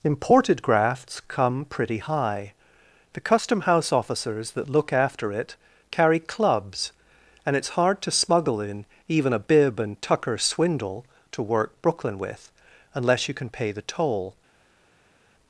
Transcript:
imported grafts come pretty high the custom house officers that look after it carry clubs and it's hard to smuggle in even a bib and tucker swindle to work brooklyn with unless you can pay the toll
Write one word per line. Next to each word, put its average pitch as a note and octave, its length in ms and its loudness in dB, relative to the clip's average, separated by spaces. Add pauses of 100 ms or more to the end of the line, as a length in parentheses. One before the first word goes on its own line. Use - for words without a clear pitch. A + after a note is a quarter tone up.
imported F3 600 4
grafts A2+ 640 0
come C3 420 0
pretty A2+ 300 -4
high G#2 560 -4 (600)
the - 60 -8
custom A3 420 2
house E3+ 300 2
officers A2+ 600 -2
that C3 200 -6
look D3 220 0
after C3 400 0
it A#2 220 -8 (360)
carry E3 280 4
clubs A#2 760 -2 (520)
and C#3 80 0
it's - 260 -2
hard F#3+ 240 2
to - 80 -4
smuggle D#3 500 2
in G2+ 240 -8 (240)
even C#3 240 2
a G#2+ 60 0
bib C3+ 420 4
and G#2 200 -4
tucker C3+ 380 -2
swindle A#2+ 640 -2 (280)
to - 100 -8
work A2 300 0 (100)
brooklyn B2 380 -2
with G2 280 -8 (460)
unless B2 320 2
you C#3+ 80 -6
can B2 140 -8
pay A2 240 -4
the G2+ 100 -8
toll G#2 540 -4 (1120)